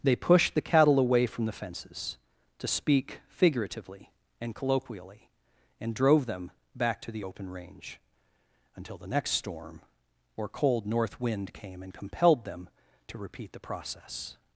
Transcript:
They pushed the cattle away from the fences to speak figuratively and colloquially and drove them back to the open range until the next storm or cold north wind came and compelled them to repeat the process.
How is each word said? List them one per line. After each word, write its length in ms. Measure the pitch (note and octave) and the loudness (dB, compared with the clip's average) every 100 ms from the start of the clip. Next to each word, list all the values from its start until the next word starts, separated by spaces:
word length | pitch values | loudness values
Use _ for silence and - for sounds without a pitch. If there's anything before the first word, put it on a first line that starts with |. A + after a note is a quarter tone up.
They 120 | C#3 | 2
pushed 400 | B2 - F3 - | 2 6 6 6
the 60 | - | -2
cattle 380 | - D#3+ D#3 C3+ | 4 6 8 6
away 260 | B2 B2 | 4 4
from 200 | B2 - | 2 -2
the 60 | A2+ | -4
fences 640 | - F#2+ E2+ - - - - _ _ _ _ | -4 -10 -12 -14 -12 -12 -12 _ _ _ _
to 80 | - | -4
speak 540 | - - C#3 - - _ | -2 2 2 2 -16 _
figuratively 840 | - F3+ C3 G2+ - - G2 - _ _ _ | 4 4 4 -4 -8 -12 -16 -18 _ _ _
and 160 | A#2 | -8
colloquially 760 | - C3+ C3+ - G#2 F2+ G#2+ _ _ _ _ _ _ | -4 0 0 -2 -12 -12 -20 _ _ _ _ _ _
and 160 | A2+ | -6
drove 300 | A2 C3+ D#3 | 2 6 6
them 260 | A#2+ F#2 F2+ _ _ | 4 -6 -10 _ _
back 280 | B2 A#2+ A2 | -4 -2 -2
to 100 | - | -8
the 140 | A2 | -8
open 260 | F#2+ F#2+ F#2+ | -8 -8 -10
range 500 | F#2 F2 F2 - - _ _ _ _ _ _ _ | -10 -12 -16 -16 -18 _ _ _ _ _ _ _
until 220 | - F2+ F#2 | -16 -12 -10
the 100 | F#2 | -2
next 240 | C3+ - | -2 0
storm 500 | - G2 D#2+ D#2+ D#2+ _ _ _ _ _ - | -4 -4 -8 -10 -14 _ _ _ _ _ -8
or 120 | G#2+ | -8
cold 360 | - C#3+ A#2+ | 0 2 2
north 340 | G#2 A#2 A2+ - | 0 0 0 -2
wind 340 | A#2+ G#2 G2 | -2 -2 -6
came 300 | - G2 F#2 | -10 -12 -10
and 100 | F#2+ | -12
compelled 520 | - G2 - F3 C#3 | -10 -12 4 6 6
them 240 | G#2 F2 F#2 _ _ _ - | 0 -10 -12 _ _ _ -16
to 100 | A2+ | -12
repeat 360 | G2 - G#2 | -10 -10 -12
the 60 | F#2+ | -12
process. 800 | - F#2 - - - - - - _ | -8 -8 -8 -14 -12 -12 -12 -16 _